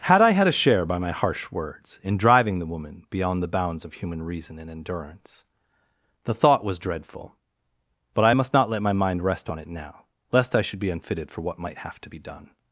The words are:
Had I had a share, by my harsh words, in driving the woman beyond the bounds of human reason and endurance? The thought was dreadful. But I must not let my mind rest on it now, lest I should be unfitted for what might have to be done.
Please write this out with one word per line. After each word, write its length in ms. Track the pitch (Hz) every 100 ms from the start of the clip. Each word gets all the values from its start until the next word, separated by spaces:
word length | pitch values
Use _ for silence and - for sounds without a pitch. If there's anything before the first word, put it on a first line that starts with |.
Had 140 | - 190
I 120 | 226
had 160 | 196 190
a 40 |
share, 320 | - - 104
by 140 | 85 87
my 140 | 87
harsh 400 | 85 98 78 -
words, 480 | 87 78 - - -
in 160 | 95 101
driving 400 | 110 127 110 90
the 80 |
woman 400 | 82 82 76 71 _
beyond 320 | 95 92 90
the 40 | 87
bounds 380 | 92 90 82
of 80 | 82
human 300 | - 87 82
reason 340 | 82 85 82 80
and 100 | 80
endurance? 800 | 80 78 87 73 87 - - _ _ _ _ _ _ _ _
The 100 | -
thought 300 | 110 151 135
was 160 | 104 90
dreadful. 560 | 92 82 - - - _ _ _ _ _ _ _ _
But 100 | -
I 80 | 110
must 220 | 127 127
not 160 | 139 110
let 120 | 110
my 120 | 104
mind 300 | 98 95 90
rest 260 | 92 92 -
on 100 | 80
it 80 | 80
now, 380 | 85 76 - _ _ _
lest 240 | 127 123
I 60 | 117
should 180 | 101 95
be 100 | 98
unfitted 420 | 85 - 85 76
for 100 | -
what 180 | 82 82
might 200 | 87 78
have 200 | - -
to 100 | -
be 120 | 82
done. 320 | 87 78 76 _ _